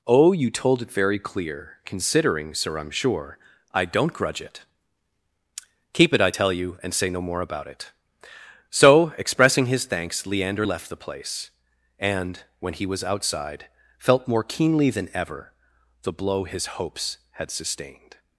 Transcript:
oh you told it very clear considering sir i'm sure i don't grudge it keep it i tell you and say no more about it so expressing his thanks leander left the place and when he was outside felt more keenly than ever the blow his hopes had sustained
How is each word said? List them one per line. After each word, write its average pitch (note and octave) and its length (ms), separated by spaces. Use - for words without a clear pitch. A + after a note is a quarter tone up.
oh C#3+ 240
you D3 180
told B2+ 320
it A2 100
very G2+ 280
clear D#2 680
considering F2+ 680
sir D#2+ 240
i'm D2+ 100
sure D2+ 480
i F#2 140
don't G#2+ 280
grudge D#2 280
it - 220
keep E3 220
it A2 60
i F#2 100
tell F#2+ 240
you F2+ 280
and F2+ 140
say F#2+ 140
no F2+ 120
more F2 200
about D2+ 260
it - 240
so D3+ 460
expressing C3 480
his B2+ 200
thanks E2+ 420
leander G2 400
left F2+ 240
the - 160
place - 460
and F#2 460
when F2+ 140
he G2+ 120
was F#2+ 200
outside D#2+ 600
felt B2+ 300
more A2+ 160
keenly D#3 480
than F#2+ 220
ever D#2 400
the F#2+ 80
blow G2 320
his - 220
hopes - 440
had - 180
sustained - 680